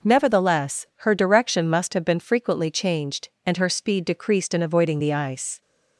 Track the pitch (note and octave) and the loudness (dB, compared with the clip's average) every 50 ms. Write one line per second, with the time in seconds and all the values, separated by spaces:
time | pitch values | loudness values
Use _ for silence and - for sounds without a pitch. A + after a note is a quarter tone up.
0 | - G#3 A#3 C#4 D4 C4+ A3+ F#3+ F#3 F#3 E3+ D3+ C#3+ C#3+ - - - _ _ _ | 4 4 4 4 4 4 2 2 4 2 2 0 0 -4 -8 -12 -12 _ _ _
1 | - A3 G#3 F3+ G3 F#3 G3+ A3+ B3 - - F#3 E3 E3 D#3+ E3+ F3+ - - F#3+ | 0 0 2 2 4 4 4 4 4 2 -2 -2 0 2 0 0 0 -2 -4 -2
2 | E3 - E3+ E3+ - - A#3+ A#3+ _ - F3 D#3+ E3 D#3+ - - - F#3 E3+ D#3 | 0 0 -2 -2 0 -2 -2 0 _ -2 -2 -2 -2 -4 -4 -4 -2 -2 -2 -2
3 | D3 C#3+ C#3 - - - _ _ _ F3+ F3 F3 F#3 F3+ - - _ A3+ G3+ F#3+ | -4 -6 -8 -10 -12 -14 _ _ _ -4 -2 0 -2 -2 -2 -4 _ -2 -2 -2
4 | E3 F3+ E3+ _ - - G#3+ F#3+ F3 - - E3+ E3+ D#3+ E3+ E3+ E3+ E3 D#3 D3 | -2 -2 -4 _ 0 0 0 0 0 -2 -2 -2 -2 0 2 2 2 2 0 -2
5 | D3 D3 D3 D3 D3 C3+ C3 C3 - - - - _ _ _ _ _ _ _ | -2 -2 -2 -2 -4 -6 -6 -8 -10 -12 -12 -14 _ _ _ _ _ _ _